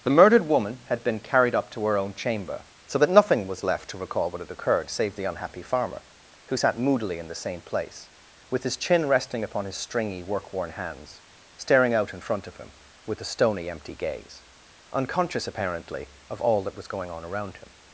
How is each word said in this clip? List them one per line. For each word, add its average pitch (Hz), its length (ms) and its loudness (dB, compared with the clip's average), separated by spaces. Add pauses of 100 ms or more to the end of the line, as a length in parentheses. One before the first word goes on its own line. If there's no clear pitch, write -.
The 135 140 4
murdered 202 300 10
woman 127 380 2
had 120 180 -4
been 110 160 0
carried 123 340 4
up 107 180 0
to 107 140 -4
her 107 100 2
own 98 200 -2
chamber, 101 480 -4 (240)
so - 100 -4
that 147 120 6
nothing 180 360 6
was 92 180 -6
left 90 280 -2
to 98 80 -10
recall 90 320 -2
what 87 100 -8
had 82 80 -12
occurred, 87 400 0
save 107 260 -2
the 95 140 -4
unhappy 90 320 -8
farmer, 117 420 -2 (440)
who 131 100 -2
sat 117 240 0
moodily 113 380 0
in 82 100 -10
the 82 80 -10
same 90 240 -8
place, - 480 -6 (420)
with 127 140 -2
his 131 140 -4
chin 165 320 2
resting 127 340 0
upon 101 220 -6
his 95 100 -10
stringy 101 480 -4
work 95 300 -6
worn 87 180 -4
hands, 76 480 -10 (380)
staring 127 360 4
out 104 200 2
in 87 80 -12
front 101 260 -4
of - 80 -16
him - 160 -16 (340)
with 107 140 -4
a 104 60 -8
stony, 101 420 2
empty 82 260 -10
gaze, 71 500 -8 (500)
unconscious 135 540 -2
apparently 85 600 -6 (220)
of 104 100 -8
all 107 240 2
that 98 140 -8
was 98 100 -14
going 92 220 -6
on 82 160 -10
around 98 320 -6
him. - 120 -20 (240)